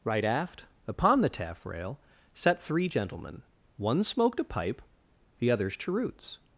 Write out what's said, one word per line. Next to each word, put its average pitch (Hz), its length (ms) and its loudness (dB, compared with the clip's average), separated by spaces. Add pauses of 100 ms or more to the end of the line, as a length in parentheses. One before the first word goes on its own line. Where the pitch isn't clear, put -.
Right 110 220 0
aft, 131 400 -2 (220)
upon 220 340 4
the 160 80 4
taffrail, 87 680 -8 (340)
sat 175 260 2
three 175 300 -2
gentlemen. 87 560 -4 (320)
One 123 300 2
smoked 233 340 2
a 277 60 -2
pipe, - 360 -4 (580)
the 120 120 2
others 101 240 0
cheroots. - 640 -6 (180)